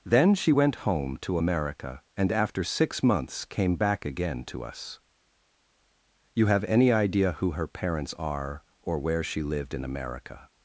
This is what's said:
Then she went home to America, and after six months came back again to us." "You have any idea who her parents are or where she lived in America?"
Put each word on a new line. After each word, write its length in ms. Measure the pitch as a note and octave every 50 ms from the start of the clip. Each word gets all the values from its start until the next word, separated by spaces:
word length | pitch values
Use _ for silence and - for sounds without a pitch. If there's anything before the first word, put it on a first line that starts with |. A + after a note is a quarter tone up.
| _
Then 300 | F2 A2 B2 D#3+ G3 G#3
she 160 | - - E3
went 380 | D3 C#3 C#3+ C#3+ - - -
home 300 | G#2+ F#2 D#2 C#2 C2+ C2+ -
to 160 | - - F#2
America, 640 | E2 E2 F2 F2+ D#2+ D2+ C#2+ C#2+ - - C2 C2 C#2 _ _ _
and 140 | - G2 F2
after 320 | - F#2 G#2+ - _ F#2+ F2+
six 380 | - - - D#3+ D#3 - -
months 440 | - B2 G#2+ D#2 C2 - - - -
came 300 | _ - - G2 F2+ F2
back 300 | D2+ G#2 G2+ G#2 - -
again 380 | D2+ C2+ E2 F2 E2+ C#2 B1 B1
to 180 | - - B1+ A#1
us." 360 | A#1 - - - - - - _ _ _ _ _ _ _ _ _ _ _ _ _ _ _ _ _ _ _ _ _ _ _ _ _ _ _
"You 140 | A2+ A2
have 160 | G#2 G#2 G2+ G2+
any 260 | - A2 A#2 C3 B2+
idea 420 | A#2 A2 G#2 G2 F2 G2 F#2+ F#2 E2
who 180 | - F#2+ F2+
her 160 | D2+ F2+ E2
parents 460 | - _ - - F2+ E2 D#2 C#2+ - -
are 500 | - D#2+ D#2 D2 C#2+ C#2 C#2 C#2+ D2 _ _ _ _
or 180 | _ F2 E2+ D2
where 240 | C#2 D#2+ E2 E2 D#2
she 180 | - - D#2+
lived 320 | D2+ D2 D2+ D2 C#2+ C2+ C2+
in 100 | C2 C2
America?" 680 | C2 C2+ C2+ C2+ B1 B1 B1 _ - G#1 - - _ _ _